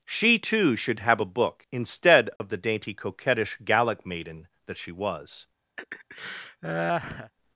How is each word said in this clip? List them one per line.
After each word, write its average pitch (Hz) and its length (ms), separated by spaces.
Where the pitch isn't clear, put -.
She, 233 320
too, 196 360
should 107 260
have 113 180
a 98 120
book 101 400
instead 127 580
of - 200
the 104 80
dainty, 110 380
coquettish - 680
Gallic 107 400
maiden 82 440
that 95 140
she - 120
was. 85 540